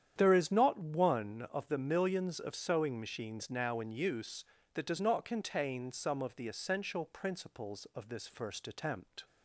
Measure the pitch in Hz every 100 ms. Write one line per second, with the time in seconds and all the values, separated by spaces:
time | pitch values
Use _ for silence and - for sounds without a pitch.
0 | _ - 196 185 160 202 269 - 156 151
1 | 180 120 101 110 120 143 - 139 135 165
2 | 185 190 185 160 - - - 165 156 117
3 | 113 - 110 110 - 123 123 117 110 113
4 | 185 120 104 - - _ _ - 151 170
5 | 208 233 - 233 - 175 143 127 127 -
6 | 160 139 131 - 117 - - 190 196 180
7 | 156 - 190 180 - - 104 101 - -
8 | 110 117 - - 110 - - - 156 107
9 | - - - _